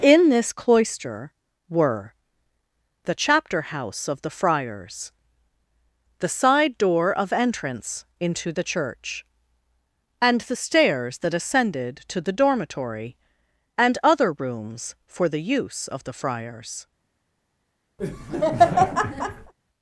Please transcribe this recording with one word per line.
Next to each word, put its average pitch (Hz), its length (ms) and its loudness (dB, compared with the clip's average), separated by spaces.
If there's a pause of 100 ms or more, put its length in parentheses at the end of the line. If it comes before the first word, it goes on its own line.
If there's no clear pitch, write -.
In 311 280 8
this 233 220 2
cloister 147 800 0 (380)
were 131 460 0 (880)
the 175 100 -4
chapter 196 560 0
house 127 400 -8
of 143 140 -4
the 147 80 -6
friars, 123 840 -4 (1080)
the 175 80 -4
side 269 500 2
door 180 360 2
of 196 200 -2
entrance 165 720 -4 (120)
into 170 360 -4
the 175 100 -4
church, - 640 -6 (960)
and 240 180 4
the 240 160 -6
stairs 143 640 2
that 170 160 -2
ascended 170 720 -2
to - 140 -6
the 190 120 -4
dormitory 147 840 -2 (600)
and 247 240 2
other 277 300 4
rooms 117 640 -8 (100)
for - 240 -2
the 147 120 -4
use 196 480 -4
of - 160 -10
the 127 80 -10
friars. 117 720 -8 (3000)